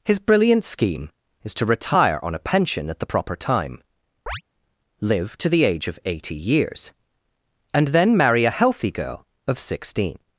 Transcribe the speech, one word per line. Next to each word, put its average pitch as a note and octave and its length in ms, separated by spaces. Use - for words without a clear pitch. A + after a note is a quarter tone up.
His G#3 160
brilliant G#3+ 440
scheme D2+ 460
is A2 120
to A#2 100
retire A2+ 580
on E2+ 100
a E2 60
pension E3 500
at D#2+ 100
the - 60
proper - 320
time, D#2+ 440
live G#2 360
to E3 120
the D#3+ 140
age F2+ 240
of E2 180
eighty E2 300
years, G#2 560
and D3 140
then F3 280
marry A#2 300
a A2+ 60
healthy A#3 400
girl - 340
of C3 100
sixteen. - 640